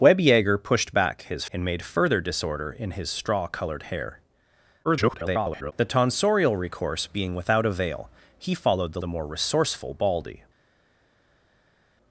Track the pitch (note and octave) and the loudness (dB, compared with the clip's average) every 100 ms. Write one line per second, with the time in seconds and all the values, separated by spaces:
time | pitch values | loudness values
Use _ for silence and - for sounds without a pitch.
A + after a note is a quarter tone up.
0 | C3+ F#3 D#3 A#2 G2+ G2+ - A#2+ - G2+ | 8 8 6 6 4 0 2 0 2 0
1 | F#2 - - D2+ - F2+ F2+ F2 - - | 0 -2 -8 -8 -6 -4 -2 -2 -4 0
2 | F3 G#2 E2+ - E2 D2 D2+ - G#2+ F2 | 2 2 0 -4 -4 -4 -6 -6 -8 -6
3 | D2+ - - G#2 E2+ - F2 D2 - E2+ | -8 -6 -2 -2 -2 -6 -6 -6 -8 -8
4 | A1+ - _ _ _ _ _ _ D#3 D#3+ | -8 -12 _ _ _ _ _ _ -2 2
5 | - - F#2+ F#2 F2+ D#2 C#2+ - A#2 B2+ | 0 0 -2 0 -2 -6 -8 -2 0 2
6 | B2 - G3+ G#3+ D3+ G2+ F2 - E2+ D#2+ | 2 2 2 4 2 2 -4 -4 -4 -4
7 | - G2+ F#2 F2+ F2 A2 A2+ F#2 F2 C2+ | -6 -4 -2 -2 2 2 2 0 -2 -4
8 | - - - _ - F3+ B2 F#2 E2+ F2 | -10 -20 -20 _ -6 0 2 2 0 -4
9 | F2 E2+ D2+ D2+ - D3+ D#3 - - C#2+ | -6 -6 -6 -6 -2 0 0 -4 -10 -2
10 | G2+ F2 C#2 - _ _ _ _ _ _ | 0 0 -6 -16 _ _ _ _ _ _
11 | _ _ _ _ _ _ _ _ _ _ | _ _ _ _ _ _ _ _ _ _
12 | _ | _